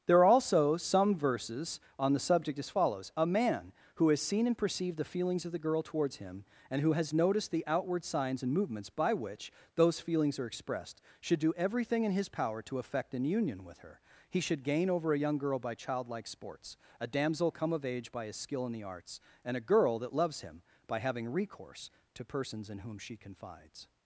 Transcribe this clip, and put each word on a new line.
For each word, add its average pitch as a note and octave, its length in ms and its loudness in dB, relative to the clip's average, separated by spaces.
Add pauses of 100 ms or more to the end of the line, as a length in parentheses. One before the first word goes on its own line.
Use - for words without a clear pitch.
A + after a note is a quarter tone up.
There F3 100 8
are F3+ 80 10
also F3 520 6
some G3 380 4
verses C3+ 640 -2 (200)
on C3+ 140 4
the C#3 60 2
subject D#3 380 2
as C#3 140 -8
follows: A#2 440 0
A D#3+ 120 2
man, E3+ 440 0 (240)
who D#3+ 140 6
has D3 100 6
seen A3 280 0
and A#3 100 0
perceived F3+ 400 -2
the D#3 80 -4
feelings F3+ 400 -2
of F3 60 -6
the E3+ 80 -4
girl D#3+ 240 0
towards D3 320 -2
him, G2 280 -10 (280)
and C3+ 100 0
who D#3 120 4
has D#3 200 0
noticed F#3 380 2
the D#3+ 160 -2
outward F3 360 -2
signs C3 380 -2
and B2+ 100 0
movements C#3 380 -2
by E3+ 240 0
which G#2+ 380 -6 (240)
those E3 240 4
feelings D#3 400 0
are B2 80 -4
expressed, - 540 -8 (180)
should E3 200 0
do D#3+ 140 2
everything A3+ 500 0
in G#3 100 0
his F#3+ 160 -2
power A2+ 340 -4
to C3 160 -4
effect - 340 -4
an B2+ 120 -2
union D3+ 380 0
with E2+ 160 -16
her. - 200 -20 (280)
He - 120 -2
should D#3 240 -2
gain D3+ 260 2
over D#3+ 240 2
a D3 60 2
young D3 180 2
girl C#3 220 -2
by A#2+ 160 -6
childlike A#2+ 500 -6
sports, - 520 -14 (220)
a A#2 60 -4
damsel D3+ 460 0
come D#3+ 220 -2
of D3 120 -4
age B2 260 -4
by A#2 140 -6
his G#2+ 120 -10
skill C3 280 -4
in A#2+ 60 -4
the A2+ 120 -6
arts, F#2 360 -12 (260)
and B2 100 -2
a B2 60 -4
girl C3 380 4
that B2 140 -6
loves D#3 280 -2
him E2 220 -14 (240)
by A#2+ 100 -2
having A#2 320 -4
recourse B2+ 640 -8 (240)
to A#2+ 100 -12
persons A2 460 -8
in G2+ 80 -10
whom G#2 180 -12
she G#2+ 200 -14
confides. F2 680 -16 (180)